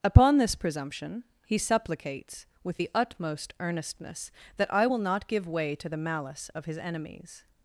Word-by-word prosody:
'Upon 265 +8 +10
this 235 -4 +4
presumption, 150 +6 -5 0.2
he 215 -1 +1
supplicates, 160 - -1 0.2
with 180 -1 -6
the 175 - -2
utmost 180 -10 -1
earnestness, 170 -3 -5 0.3
that 200 -1 +1
I 205 +4 +6
will 250 +1 +3
not 195 -1 0
give 210 -6 -1
way 160 -3 -1
to 170 - -8
the 160 - -5
malice 155 -3 -5
of 160 -1 -9
his 160 -1 -5
enemies. 165 0 -9
170 Hz, 165 wpm, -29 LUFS, 155-210 Hz, 0.3 s, Upon